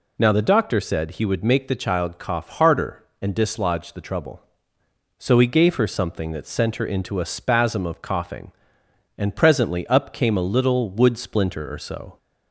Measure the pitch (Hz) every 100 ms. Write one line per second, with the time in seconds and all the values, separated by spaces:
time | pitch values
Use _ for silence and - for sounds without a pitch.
0 | _ - 110 104 110 208 220 107 - 85
1 | 80 - 104 95 107 135 135 131 107 90
2 | 87 87 - 85 - - 165 143 73 -
3 | _ _ 98 95 107 - 95 85 - 90
4 | - 92 71 - _ _ _ _ _ _
5 | _ _ - 120 123 156 170 - 104 -
6 | 90 - 80 78 - - 117 - 117 95
7 | 92 98 87 - - 117 120 107 87 80
8 | - 95 85 52 64 _ _ _ _ _
9 | _ - 101 - 160 135 92 87 - 135
10 | - - 117 101 90 117 127 127 110 98
11 | 123 117 - 110 95 85 71 73 - 82
12 | - - _ _ _